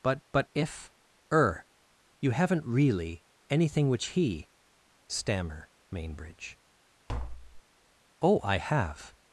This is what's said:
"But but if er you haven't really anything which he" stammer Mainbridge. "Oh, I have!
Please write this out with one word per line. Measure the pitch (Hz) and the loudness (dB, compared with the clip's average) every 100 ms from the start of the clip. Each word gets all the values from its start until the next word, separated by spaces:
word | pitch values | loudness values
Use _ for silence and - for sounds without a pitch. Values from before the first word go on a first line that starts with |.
"But | 131 135 _ | -2 -4 _
but | 139 - | -2 0
if | - 175 - - _ _ _ _ | -2 -4 -6 -20 _ _ _ _
er | 156 120 82 - _ _ _ _ _ | 4 4 0 -12 _ _ _ _ _
you | 139 | 0
haven't | 120 175 175 | 2 2 2
really | 120 120 143 95 82 85 _ _ _ | 2 4 4 2 -4 -10 _ _ _
anything | 147 165 156 143 | 2 2 2 2
which | 123 - | 0 0
he" | 185 147 80 - _ _ _ _ _ _ | 0 0 -2 -10 _ _ _ _ _ _
stammer | - - 98 85 78 - _ _ | -6 -2 -2 -4 -10 -16 _ _
Mainbridge. | 92 80 73 78 - - - _ _ _ _ _ - - - - - _ _ _ _ _ _ | -10 -8 -10 -14 -16 -18 -18 _ _ _ _ _ -6 -6 -10 -14 -20 _ _ _ _ _ _
"Oh, | 165 208 | 2 2
I | 104 98 | 2 0
have! | - 151 82 - - _ _ | 2 0 0 -6 -18 _ _